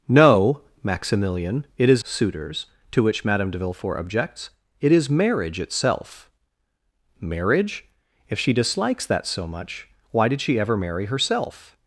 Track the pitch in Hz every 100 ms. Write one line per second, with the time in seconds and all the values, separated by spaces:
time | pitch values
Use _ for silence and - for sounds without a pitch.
0 | - 135 156 101 104 143 _ _ 107 90
1 | - 104 98 90 87 127 - - 127 127
2 | - - 104 80 76 80 - _ _ -
3 | 110 104 110 101 95 90 92 90 98 78
4 | 87 107 151 - - _ _ _ 143 170
5 | 139 147 214 190 82 87 - - 131 92
6 | - - - _ _ _ _ _ _ _
7 | _ _ 85 82 92 156 208 - _ _
8 | _ _ _ 107 - 120 117 - 233 254
9 | - 92 - - 85 85 90 - - _
10 | _ 113 113 139 - 117 104 107 87 85
11 | 104 135 - 339 - - - _